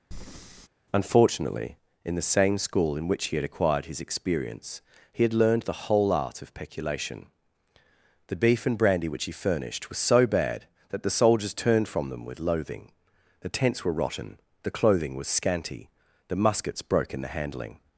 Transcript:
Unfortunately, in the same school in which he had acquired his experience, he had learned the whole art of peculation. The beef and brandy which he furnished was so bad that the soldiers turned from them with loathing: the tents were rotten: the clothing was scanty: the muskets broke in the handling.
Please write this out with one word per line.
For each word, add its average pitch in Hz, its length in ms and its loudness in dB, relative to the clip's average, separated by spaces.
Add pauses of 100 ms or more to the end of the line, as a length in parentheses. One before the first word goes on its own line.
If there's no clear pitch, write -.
(920)
Unfortunately, 69 840 2 (260)
in 87 120 -4
the 85 60 -2
same 98 360 2
school 80 400 0
in 80 100 -4
which - 200 -2
he - 80 -4
had 71 100 -2
acquired 73 400 0
his 78 160 -10
experience, 67 800 -6 (320)
he 117 100 2
had 113 100 2
learned 113 300 4
the - 100 -4
whole 104 380 2
art 73 300 -2
of - 120 -16
peculation. 71 760 -8 (1000)
The - 80 -6
beef 117 300 2
and 120 120 0
brandy 95 320 4
which 71 160 -6
he 90 60 -6
furnished 76 580 -4
was - 100 -10
so 123 260 6
bad 76 400 0 (240)
that - 140 -6
the 98 80 0
soldiers 113 420 4
turned 110 340 2
from 71 220 -4
them 58 160 -10
with 62 140 -12
loathing: 78 520 -4 (500)
the 90 80 -8
tents 123 360 -2
were 87 80 0
rotten: 65 460 -4 (240)
the 98 80 -4
clothing 85 440 2
was 67 120 -8
scanty: 82 600 -4 (400)
the - 60 -4
muskets 101 460 0
broke 80 320 0
in 65 80 -6
the 67 60 -8
handling. 67 520 -8 (180)